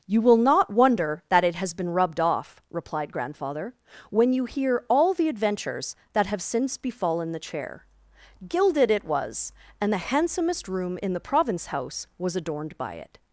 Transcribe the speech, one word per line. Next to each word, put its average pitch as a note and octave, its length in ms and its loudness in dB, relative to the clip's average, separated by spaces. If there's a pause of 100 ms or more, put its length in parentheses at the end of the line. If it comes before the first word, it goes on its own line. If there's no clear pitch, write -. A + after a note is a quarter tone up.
"You A3 140 4
will A#3 160 8
not C4+ 360 4
wonder G3+ 560 2
that F3+ 140 6
it F3 120 0
has F3 200 -4
been F3 160 -4
rubbed F3 280 0
off," D#3 400 0 (120)
replied D#3 400 -6
Grandfather, D3 640 -8 (340)
"when A#3+ 240 4
you B3+ 120 0
hear C4 440 -2
all D#4 240 4
the D#4+ 160 0
adventures G3+ 680 -4 (180)
that G#3 120 2
have G3 160 -4
since - 340 -2
befallen E3 580 -2
the E3 60 -6
chair. - 460 -10 (640)
Gilded D4+ 420 4
it G#3+ 140 2
was; C3+ 500 -6 (260)
and G#3 140 0
the F3+ 160 -6
handsomest E4+ 580 -2
room F#3 340 -4
in F#3 140 -2
the F3 60 -6
Province C#4+ 460 -2
House C#3 400 -8 (100)
was F3+ 200 -4
adorned D3+ 400 -6
by G2+ 160 -6
it." - 260 -16 (140)